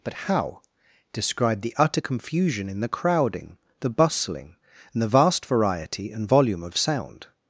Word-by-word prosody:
But - - -7
how - - -2 0.5
describe 115 -4 0
the 115 +2 -6
utter 155 +2 +3
confusion 140 - -2
in 95 +1 -8
the 120 +2 -3
crowding, 165 -7 -1 0.2
the 130 - -2
bustling, 160 +7 0 0.4
and 115 - -2
the 115 - +1
vast 140 +10 +5
variety 100 - -1
and 110 -1 -7
volume 120 -11 +4
of 85 - -5
sound? - - -2
115 Hz, 150 wpm, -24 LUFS, 105-150 Hz, 0.5 s, vast